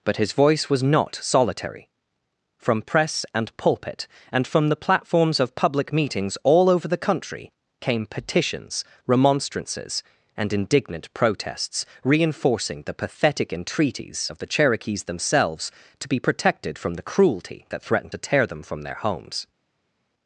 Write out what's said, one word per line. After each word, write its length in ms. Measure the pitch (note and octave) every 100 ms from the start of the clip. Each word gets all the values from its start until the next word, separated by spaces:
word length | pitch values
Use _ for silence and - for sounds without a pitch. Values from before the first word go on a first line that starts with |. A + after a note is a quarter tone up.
But 140 | - G2+
his 160 | G#2
voice 360 | - D3 D#3 -
was 120 | C#3
not 380 | C3+ D3+ G2 -
solitary. 680 | - C#3 A2+ - - G#1 - _ _ _ _ _ _ _
From 240 | - A2
press 440 | - D#3 D#3 - -
and 220 | A2 A2+ -
pulpit 500 | F3 C3 - - - - _
and 160 | B2+ C3
from 220 | D#3+ D3+
the 60 |
platforms 640 | D3+ - F#3+ - E3+ D#3+ D3+
of 160 | B2
public 360 | - F3 C#3 -
meetings 460 | D3+ C#3+ G2+ G2 -
all 260 | C3+ E3 F#3
over 180 | F3+ D#3+
the 100 | E3+
country 540 | - E3 - - - _ _ _
came 260 | - A#2 G#2+
petitions, 760 | - - F3+ D3+ D2+ G#1 - - _ -
remonstrances, 960 | B2+ C#3 C#3 - F#2+ - - - - _ _ _ -
and 160 | G#2
indignant 600 | G2+ G2 C#3+ - E2 -
protests, 720 | - A#2 G2 - - - - - -
reinforcing 800 | B2+ D#3 E3 C#3+ C#3+ A2 - D2
the 100 | E2
pathetic 580 | - G#2 - D3+ - -
entreaties 760 | E2 F2 - C#3+ - - - -
of 100 | -
the 80 | -
Cherokees 580 | - D3 A2 - G2+
themselves 680 | - F2 - D3 F#2+ D#2+ - - - _
to 100 | -
be 100 | B2+
protected 580 | - - G3 - D#2+ D2
from 180 | F2+
the 80 | E2+
cruelty 640 | - - F#3+ F#2+ - - _
that 140 | -
threatened 300 | - G#2+ F2
to 80 | -
tear 280 | - C#3+ A2+
them 160 | D#2+
from 200 | D2+ D2+
their 140 | D2 C2
homes. 500 | A2 D#2+ - - - _ _ _ _ _ _ _